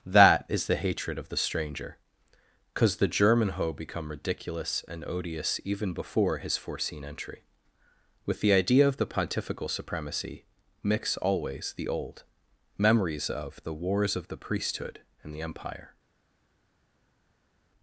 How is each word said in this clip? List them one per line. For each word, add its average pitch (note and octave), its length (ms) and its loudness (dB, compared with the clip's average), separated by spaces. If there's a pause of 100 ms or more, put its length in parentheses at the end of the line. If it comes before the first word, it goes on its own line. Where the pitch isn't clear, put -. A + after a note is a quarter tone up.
That F#2+ 440 8
is G2 160 -2
the F2+ 120 2
hatred E2+ 420 -4
of D#2 100 -12
the D#2 80 -6
stranger. D#2 600 -4 (760)
Cause G#2+ 240 4
the G2+ 100 4
German G#2 420 4
'Ho E2+ 240 -2
become D#2 360 -8
ridiculous E2 800 -6
and E2 180 -10
odious E2 580 -4
even G2 300 -2
before F2+ 440 0
his D#2+ 200 -4
foreseen D2 480 -8
entry." - 380 -10 (840)
With - 160 -2
the G#2 120 6
idea B2 340 6
of C#3 100 0
the G#2 80 0
Pontifical - 600 -4
supremacy, - 760 -6 (360)
mix - 360 0
always D#2 560 -2
the - 140 -4
old" D2+ 360 -4 (560)
memories G2+ 500 2
of C#2+ 340 -8
the D#2+ 100 -6
wars F#2+ 420 0
of E2+ 140 -6
the D#2 80 -8
priesthood - 640 -6 (200)
and D2+ 140 -10
the D2 80 -6
Empire. - 500 -10 (1900)